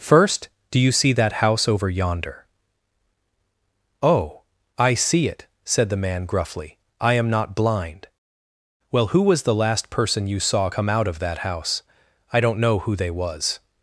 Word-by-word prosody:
First, 165 Hz, +7 st, +5 dB, 0.2 s
do 130 Hz, -, +2 dB
you 130 Hz, +1 st, +5 dB
see 135 Hz, +2 st, +4 dB
that 115 Hz, -4 st, +2 dB
house 110 Hz, +1 st, +2 dB
over 105 Hz, -3 st, +1 dB
yonder?" 90 Hz, -2 st, -4 dB, 1.5 s
"Oh! -, -, +2 dB, 0.3 s
I 120 Hz, 0 st, +3 dB
see 160 Hz, +6 st, +3 dB
it!" -, -, -10 dB, 0.2 s
said 120 Hz, -4 st, +1 dB
the 105 Hz, -, -2 dB
man 95 Hz, -2 st, -4 dB
gruffly; 75 Hz, -2 st, -6 dB, 0.2 s
"I 120 Hz, +1 st, +3 dB
am 115 Hz, -1 st, +1 dB
not 110 Hz, -2 st, -1 dB
blind!" 100 Hz, -6 st, -2 dB, 0.8 s
"Well 120 Hz, -3 st, +2 dB
who 175 Hz, -, +3 dB
was 190 Hz, -7 st, +3 dB
the 120 Hz, -, +2 dB
last 110 Hz, -1 st, 0 dB
person 110 Hz, -3 st, -1 dB
you 100 Hz, 0 st, -4 dB
saw 95 Hz, 0 st, +1 dB
come 105 Hz, +3 st, -3 dB
out 110 Hz, -1 st, +1 dB
of 85 Hz, -3 st, -7 dB
that 85 Hz, -3 st, -5 dB
house?" 85 Hz, -4 st, -3 dB, 0.5 s
"I 120 Hz, -, +3 dB
don't 115 Hz, -2 st, +1 dB
know 115 Hz, -3 st, +2 dB
who 105 Hz, +3 st, -3 dB
they 90 Hz, -3 st, -3 dB
was!" 85 Hz, -4 st, -3 dB
110 Hz, 170 wpm, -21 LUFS, 95-120 Hz, 1.5 s, First